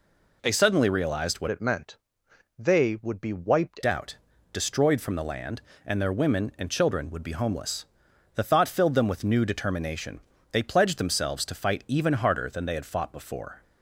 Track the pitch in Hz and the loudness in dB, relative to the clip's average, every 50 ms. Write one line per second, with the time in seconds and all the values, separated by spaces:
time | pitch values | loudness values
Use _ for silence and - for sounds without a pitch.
0 | _ _ _ _ _ _ _ _ - 120 110 - 196 208 196 165 123 101 95 92 | _ _ _ _ _ _ _ _ -2 -2 4 4 4 4 6 4 4 4 4 2
1 | 87 78 76 76 80 87 - - - 80 104 - 107 123 113 80 76 - - _ | 0 0 -2 -2 -2 -4 -4 -4 -2 -4 -4 -2 -2 -2 -2 -4 -6 -16 -20 _
2 | _ _ _ _ _ _ _ _ _ _ _ - 113 165 185 175 135 113 110 107 | _ _ _ _ _ _ _ _ _ _ _ -2 2 4 4 4 4 2 0 -2
3 | 113 113 113 98 - 110 104 92 85 101 135 160 165 - _ - - 120 90 65 | -4 -6 -6 -4 -4 -4 -4 -4 2 2 2 2 2 -2 _ -2 -2 0 -2 -2
4 | - - - _ _ _ _ _ _ _ - - - - - 135 139 156 156 120 | -6 -12 -18 _ _ _ _ _ _ _ -6 -6 -6 -2 2 4 4 4 4 2
5 | - - 95 80 78 78 71 65 62 71 113 - _ _ - _ _ - 104 101 | 0 -4 -4 -4 -4 -6 -8 -8 -8 -10 -10 -10 _ _ -20 _ _ -4 -2 0
6 | 98 95 95 107 156 160 110 95 104 117 - - 95 87 - - 180 160 95 82 | 0 0 0 0 0 2 2 0 -2 -4 -6 -8 -8 -6 0 2 2 2 2 -2
7 | 71 78 82 82 82 85 80 85 120 113 95 73 - - - - - _ _ _ | -6 -6 -8 -8 -8 -8 -4 -2 -2 -2 -2 -4 -6 -8 -8 -8 -12 _ _ _
8 | _ _ _ _ _ _ _ - 107 - 156 160 180 - - - 180 160 135 131 | _ _ _ _ _ _ _ -4 0 4 4 4 4 2 2 2 2 4 4 4
9 | 117 104 90 - - 101 113 120 117 104 101 - - 101 92 87 80 80 78 78 | 2 2 0 -2 0 2 2 2 2 0 -2 -2 -2 -2 -2 -2 -4 -4 -6 -6
10 | - - 50 - _ _ _ _ _ _ - 113 113 - - 175 214 196 160 - | -8 -10 -12 -14 _ _ _ _ _ _ -2 -2 -2 2 2 2 4 4 2 -2
11 | 92 87 - - 80 69 71 - - - - - - 101 101 - - - 123 156 | -2 -2 0 -2 -2 -2 -2 -4 -6 -8 -6 -2 0 0 0 0 -2 -2 -2 0
12 | 156 165 147 113 120 110 87 - 64 64 - 87 87 82 85 76 76 - - 90 | 2 2 0 2 2 2 2 2 -2 -6 -6 -4 -4 -2 -4 -4 -6 -4 -4 -4
13 | 78 - - 76 - - - 62 52 50 - - _ _ _ _ | -4 -4 -8 -16 -12 -10 -10 -10 -10 -12 -16 -20 _ _ _ _